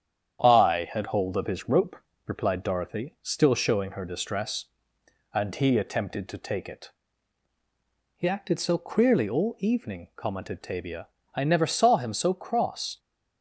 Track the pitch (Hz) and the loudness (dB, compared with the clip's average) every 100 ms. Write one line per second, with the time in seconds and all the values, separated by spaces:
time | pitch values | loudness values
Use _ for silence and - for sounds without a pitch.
0 | _ _ _ - 120 117 95 87 85 110 | _ _ _ 4 8 8 8 2 -2 -4
1 | 101 104 92 98 90 90 - 143 185 - | -2 -2 -2 -2 -4 -6 2 0 0 -10
2 | _ _ - 101 107 92 98 90 87 107 | _ _ -10 -2 -2 -2 -2 -4 -4 -8
3 | 139 _ - - 147 120 - 107 95 98 | -10 _ -12 2 4 4 2 0 -2 -8
4 | 90 87 - 101 110 - - _ _ _ | -8 -8 -6 -6 -6 -8 -12 _ _ _
5 | _ _ _ 107 104 - 135 120 98 120 | _ _ _ -2 -2 0 2 2 0 -4
6 | 101 98 92 104 - 101 - - - _ | -4 -6 -8 -10 -6 -6 -6 -14 -18 _
7 | _ _ _ _ _ _ _ _ _ _ | _ _ _ _ _ _ _ _ _ _
8 | _ _ 175 196 - 165 - 170 - - | _ _ -2 -2 -2 -2 0 -2 0 2
9 | 254 196 104 123 220 - 202 240 - 90 | 4 4 2 0 -2 -2 -2 -2 -4 -10
10 | 87 - 110 95 - 90 - 92 87 82 | -12 -6 -6 -4 -8 -10 -6 -6 -6 -10
11 | - _ _ - 143 170 160 - 233 220 | -12 _ _ -2 2 2 2 4 4 4
12 | 120 104 180 185 - 233 190 - - - | 0 -2 -2 -2 -4 -2 -2 -4 -12 -12
13 | _ _ _ _ | _ _ _ _